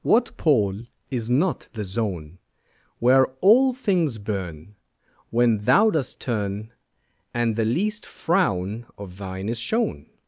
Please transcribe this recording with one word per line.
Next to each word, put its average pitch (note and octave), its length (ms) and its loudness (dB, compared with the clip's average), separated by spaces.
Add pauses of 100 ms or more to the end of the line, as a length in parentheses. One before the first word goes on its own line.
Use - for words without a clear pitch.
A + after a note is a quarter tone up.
what A3 340 2
pole G#2 440 2 (300)
is A#2 180 -2
not C#3+ 440 0
the A2 100 -6
zone F#2 560 -4 (600)
Where B2+ 280 4 (140)
all B3+ 320 4
things E3+ 440 0
burn, F#2+ 580 -6 (540)
When A#2 300 2
thou C#3+ 300 2
dost D#3 320 -2
turn, G#2 500 -4 (640)
And A#2 220 0
the A2 100 0
least F#3 400 -2
frown A#2 800 -2 (120)
of F#2 200 -10
thine F#2+ 320 -4
is A#2 100 -4
shown? C3 500 -4 (200)